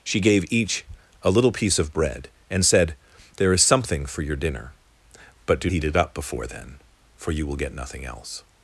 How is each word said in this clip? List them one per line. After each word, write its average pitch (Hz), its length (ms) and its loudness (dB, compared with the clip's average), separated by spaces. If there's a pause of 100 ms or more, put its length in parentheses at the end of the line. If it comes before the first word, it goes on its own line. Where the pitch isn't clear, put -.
She - 160 -2
gave 98 320 4
each 113 340 -2 (360)
a 92 80 2
little 117 220 6
piece 98 280 0
of 76 140 -2
bread, 76 360 -4 (200)
and 95 160 0
said, 85 300 4 (420)
"There 95 160 4
is 90 80 4
something 110 440 2
for - 160 -8
your 76 140 -4
dinner, 67 380 -6 (720)
but 80 140 2
do 95 120 -2
eat 80 120 0
it 78 120 -2
up 85 180 -2
before 60 320 -8
then, - 360 -16 (340)
for - 160 -6
you 76 160 -2
will 71 80 -4
get 69 180 -6
nothing 67 320 -12
else." - 380 -14 (200)